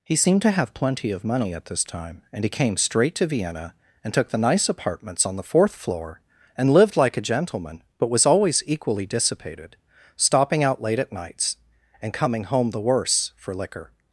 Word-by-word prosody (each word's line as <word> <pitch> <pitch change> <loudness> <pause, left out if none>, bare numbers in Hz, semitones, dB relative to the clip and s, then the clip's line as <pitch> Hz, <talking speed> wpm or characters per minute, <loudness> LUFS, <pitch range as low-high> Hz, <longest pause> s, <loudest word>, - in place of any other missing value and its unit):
He 160 - -2
seemed 180 +5 +5
to 220 - +4
have 175 -4 -1
plenty 130 -5 -3
of 95 -3 -7
money 115 -4 -2
at 80 - -11
this - - -1
time, 85 -1 -13
and 105 - -8
he 110 - 0
came 115 -6 -1
straight 120 +9 +2
to 190 - +1
Vienna, 85 - -6 0.3
and - - -9
took - - +1
the - - -3
nice - - +2
apartments 90 +1 -2
on 95 -1 -6
the 95 - -8
fourth 185 - +3
floor, 80 -2 -8 0.4
and 135 +2 +3
lived 200 +5 +7
like 125 - +3
a 105 - -4
gentleman, 85 - -5 0.2
but 120 - -1
was 115 -1 +6
always 185 - +4
equally 145 -10 -3
dissipated, 115 +5 -3 0.4
stopping 140 +3 +3
out 135 -1 +1
late 110 +3 -2
at 135 - -5
nights, 85 -8 -3 0.4
and 110 0 -8
coming 115 -4 -2
home 125 0 0
the 110 - -7
worse 125 +4 +2
for - - -10
liquor. - - -10
115 Hz, 200 wpm, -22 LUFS, 95-145 Hz, 0.4 s, lived